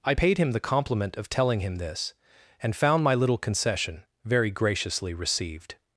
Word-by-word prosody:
I 135 +1 +2
paid 180 +6 +3
him 165 -7 +3
the 115 - -1
compliment 125 -8 -1
of 105 -1 -8
telling 125 -4 +1
him 95 -2 -5
this, 85 -3 -5 0.5
and 110 -2 -2
found 155 +2 +4
my 135 -3 +5
little 125 -1 +2
concession 95 -5 -1 0.2
very 120 -2 +2
graciously 100 -3 -1
received. 85 -1 -3
110 Hz, 170 wpm, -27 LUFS, 90-130 Hz, 0.5 s, my